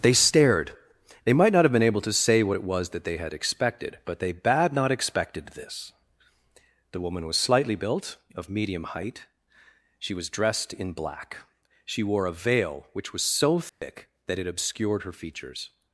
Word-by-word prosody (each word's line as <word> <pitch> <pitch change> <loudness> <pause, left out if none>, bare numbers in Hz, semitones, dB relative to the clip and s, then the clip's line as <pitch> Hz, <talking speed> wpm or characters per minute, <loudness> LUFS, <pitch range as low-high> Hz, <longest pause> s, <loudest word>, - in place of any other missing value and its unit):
They 120 - +6
stared. 140 +2 +6 0.5
They 120 - +5
might 195 - +6
not 175 -2 +7
have 155 - +5
been 115 -2 +4
able 110 -2 +3
to 110 - -4
say 110 +2 +5
what 100 -2 0
it - - -5
was 90 -2 -3
that - - -9
they 85 - -4
had 80 -2 -8
expected, 75 - -3
but - - -8
they 90 -1 -3
bad 155 - +2
not 135 -1 +1
expected 130 - -3
this. - - -12 1.0
The 90 - -8
woman 90 -1 -6
was 80 +2 +1
slightly 125 -3 +3
built, - - -5 0.2
of - - -10
medium 95 -4 -4
height - - -9 0.7
She - - -6
was 90 -3 -6
dressed 110 +2 -1
in 95 -4 -8
black. 80 -1 -10 0.4
She 110 - -4
wore 100 -2 -1
a 90 - -3
veil 115 +9 -1
which - - -8
was - - -4
so 155 +4 +3
thick 175 +1 -13 0.2
that 90 - -3
it 90 - -6
obscured 105 +4 -2
her 90 - -10
features. 80 -2 -12
105 Hz, 185 wpm, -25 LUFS, 90-120 Hz, 1.0 s, not